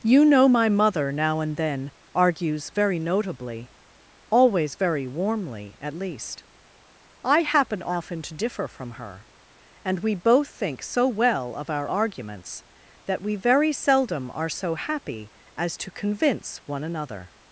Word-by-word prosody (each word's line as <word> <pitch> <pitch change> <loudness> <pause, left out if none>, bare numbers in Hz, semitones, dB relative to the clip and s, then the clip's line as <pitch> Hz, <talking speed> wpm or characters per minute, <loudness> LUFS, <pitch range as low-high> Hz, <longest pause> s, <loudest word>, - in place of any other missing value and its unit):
You 265 +7 +8
know 270 -3 +8
my 235 -2 +5
mother 205 -9 +3
now 155 +2 0
and 155 -1 -4
then 145 -4 -3 0.2
argues 165 -4 +1
very 205 -3 +1
notably; 160 - -4 0.6
always 205 - +5
very 165 -8 -1
warmly 135 - -5
at 150 +1 -7
least. 185 +2 -7 0.8
I 290 +5 +5
happen 280 - +2
often 175 -2 -5
to 155 - -9
differ 230 +10 -4
from 125 -2 -12
her; 110 -5 -14 0.6
and 185 -1 -1
we 215 +2 0
both 235 +10 +4
think 175 - -6
so 245 +1 +1
well 225 - +1
of 145 +4 -8
our 145 -2 -3
arguments, 125 - -4 0.4
that 190 -1 -2
we 210 +1 -2
very 265 +9 +4
seldom 255 - +1
are 160 +1 -3
so 165 0 -3
happy 140 - -6 0.3
as 170 +2 -2
to - - -6
convince 210 - -2
one 145 0 -6
another. 145 - -7
175 Hz, 145 wpm, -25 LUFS, 145-220 Hz, 0.8 s, You